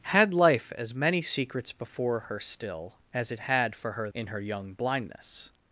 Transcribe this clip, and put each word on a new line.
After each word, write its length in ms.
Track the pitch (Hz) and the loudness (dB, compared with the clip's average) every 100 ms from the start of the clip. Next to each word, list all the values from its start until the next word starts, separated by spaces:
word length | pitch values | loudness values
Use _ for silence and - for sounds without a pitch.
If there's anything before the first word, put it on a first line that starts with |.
Had 300 | - 196 214 | 4 4 6
life 380 | 175 170 123 - - | 8 8 6 0 -8
as 160 | 113 | -8
many 280 | 127 151 180 | 0 2 2
secrets 500 | 156 - 127 131 - | 0 -2 -2 -4 -8
before 500 | - 120 - 123 117 | -10 -10 -2 0 0
her 180 | - 104 | -4 -6
still 540 | - - 110 82 90 _ _ | -6 -6 -6 -8 -10 _ _
as 180 | 123 117 | -4 -4
it 100 | 117 | -6
had 340 | - 131 117 | 2 2 2
for 180 | - 117 | -2 -8
her 160 | 107 107 | -4 -6
in 140 | 117 104 | -6 -6
her 120 | 104 | -6
young 340 | 101 104 98 | -6 -6 -8
blindness? 760 | 95 123 135 107 - - - - _ _ | -4 -2 -2 -4 -12 -12 -12 -12 _ _